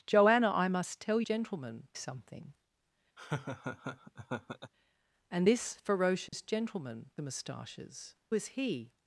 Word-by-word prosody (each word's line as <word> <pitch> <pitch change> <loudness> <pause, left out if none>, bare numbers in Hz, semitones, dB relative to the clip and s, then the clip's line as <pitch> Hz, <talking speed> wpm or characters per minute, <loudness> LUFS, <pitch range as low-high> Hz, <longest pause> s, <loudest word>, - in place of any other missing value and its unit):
"Joanna, 215 +1 +8
I 185 - +3
must 180 -1 -2
tell 220 +1 +1
gentleman 215 - -4
something" 125 -4 -11 2.8
"And 180 0 +2
this 220 +4 +4
ferocious 185 -1 +1
gentleman 195 - -5
the 155 - -7
moustaches? 95 - -9 0.2
Is 210 -1 0
he?" 165 - -3
195 Hz, 95 wpm, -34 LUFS, 140-220 Hz, 2.8 s, Joanna